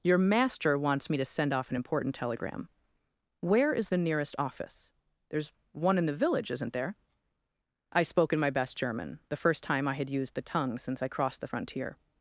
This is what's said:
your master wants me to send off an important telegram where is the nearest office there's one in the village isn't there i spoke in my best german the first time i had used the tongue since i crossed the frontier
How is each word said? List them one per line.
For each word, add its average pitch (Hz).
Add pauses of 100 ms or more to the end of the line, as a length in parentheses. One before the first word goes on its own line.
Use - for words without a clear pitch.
your 180
master 190
wants 143
me 151
to 135
send 147
off 131
an 131
important 131
telegram - (720)
where 233
is -
the 180
nearest 156
office - (360)
there's 151 (200)
one 180
in 165
the 147
village 269
isn't 123
there 135 (960)
i 175
spoke 165
in 156
my 147
best 131
german 110
the 147
first -
time 143
i 135
had 135
used 135
the 131
tongue 131
since 131
i 131
crossed -
the -
frontier - (240)